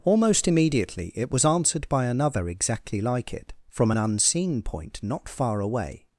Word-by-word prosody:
Almost 210 +1 +4
immediately 140 - +1
it 120 +3 -5
was 130 +1 +3
answered 160 +1 +2
by 135 -3 +1
another 125 -7 -1
exactly 105 +3 -3
like 125 0 -3
it, - - -13 0.2
from 115 -2 +1
an 110 - +1
unseen 110 - +2
point 80 -6 -12
not - - -6
far 110 -6 -3
away. 110 +3 -5
125 Hz, 165 wpm, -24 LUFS, 110-155 Hz, 0.2 s, Almost